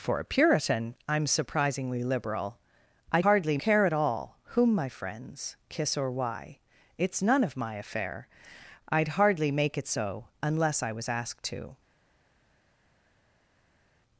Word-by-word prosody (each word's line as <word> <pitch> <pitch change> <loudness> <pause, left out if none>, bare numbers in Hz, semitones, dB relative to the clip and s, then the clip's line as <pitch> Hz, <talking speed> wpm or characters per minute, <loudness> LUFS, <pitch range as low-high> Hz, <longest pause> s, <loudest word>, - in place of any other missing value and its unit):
For - - -1
a - - -7
Puritan 135 - +3
I'm 150 0 +1
surprisingly 135 -3 0
liberal. 110 -4 -3 0.5
I 165 - +5
hardly 190 -8 +5
care 210 +6 +5
at 175 - +2
all 150 -1 -1
whom 240 -1 +4
my 165 -11 0
friends - - -9
kiss 150 -1 -1
or 135 -2 -1
why. 125 -4 -5 0.4
It's 180 +2 -1
none 255 +7 +5
of 195 - -3
my 115 -4 -5
affair. 105 - -6 0.6
I'd 155 0 +2
hardly 185 -8 +5
make 145 +1 0
it 145 - -4
so 105 +1 -3
unless 155 0 +1
I 110 - -2
was 115 +3 -7
asked 120 0 -4
to." - - -9
145 Hz, 135 wpm, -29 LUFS, 120-165 Hz, 0.6 s, I